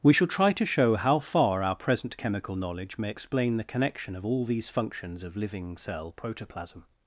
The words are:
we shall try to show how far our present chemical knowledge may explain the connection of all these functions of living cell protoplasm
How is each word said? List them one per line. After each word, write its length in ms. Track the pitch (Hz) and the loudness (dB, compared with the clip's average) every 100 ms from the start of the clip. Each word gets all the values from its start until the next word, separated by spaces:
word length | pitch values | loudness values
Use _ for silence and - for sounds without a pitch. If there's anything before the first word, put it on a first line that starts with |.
we 100 | 143 | 8
shall 160 | 147 175 | 6 4
try 260 | - 196 | 4 4
to 100 | 202 | 4
show 320 | 220 - 120 110 | 0 4 4 4
how 240 | 120 151 | 2 2
far 420 | - 170 117 95 | 2 4 4 4
our 140 | 95 95 | 0 0
present 400 | - 123 123 - | 0 0 0 -6
chemical 400 | 117 101 - 95 | -4 -4 -4 -4
knowledge 420 | 92 87 95 - | -4 -6 -8 -6
may 120 | 107 | -6
explain 480 | - - 131 123 113 | -6 -4 0 2 0
the 80 | |
connection 500 | 113 123 135 - - | -2 -2 -2 -2 -10
of 100 | 92 | -6
all 200 | 101 127 | -2 -2
these 240 | 120 117 110 | 0 -2 -2
functions 560 | - 110 - 87 87 | -2 -2 -6 -10 -10
of 120 | 90 98 | -8 -6
living 400 | 104 101 87 87 | -6 -6 -8 -8
cell 360 | - 82 82 | -8 -8 -8
protoplasm 760 | - 117 110 101 90 85 87 82 _ | -10 -10 -8 -10 -12 -12 -16 -20 _